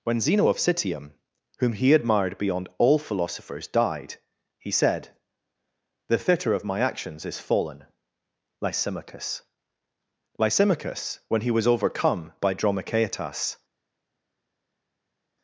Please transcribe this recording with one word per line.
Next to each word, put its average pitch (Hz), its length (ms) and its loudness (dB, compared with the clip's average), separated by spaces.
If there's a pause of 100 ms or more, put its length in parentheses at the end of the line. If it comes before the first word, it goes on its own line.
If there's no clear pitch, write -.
When 117 160 0
Zeno 160 300 4
of 101 80 4
Citium, 78 560 -2 (460)
whom 123 160 0
he 120 180 2
admired 110 460 4
beyond 92 400 -2
all 139 220 4
philosophers, 87 680 -6
died, 85 480 -2 (420)
he - 140 -10
said. 98 380 0 (960)
The 113 100 4
theatre 151 360 2
of 92 100 0
my 101 160 -2
actions 95 460 -4
is 87 160 -8
fallen. 78 420 -2 (800)
Lysimachus. - 800 -6 (960)
Lysimachus, 110 920 0
when 110 140 0
he 120 100 0
was 113 160 2
overcome 104 720 0
by 95 140 2
Dromichaetas 98 1040 -2 (1800)